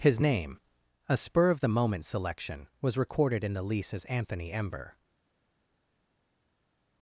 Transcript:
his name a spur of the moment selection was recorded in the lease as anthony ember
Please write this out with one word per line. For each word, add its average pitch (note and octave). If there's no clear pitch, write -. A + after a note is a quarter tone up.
his B2+
name F#2+
a C#3
spur F3
of D#3
the C3+
moment A2
selection E2+
was B2
recorded B2+
in G2+
the F#2+
lease G2+
as G2+
anthony G2+
ember E2+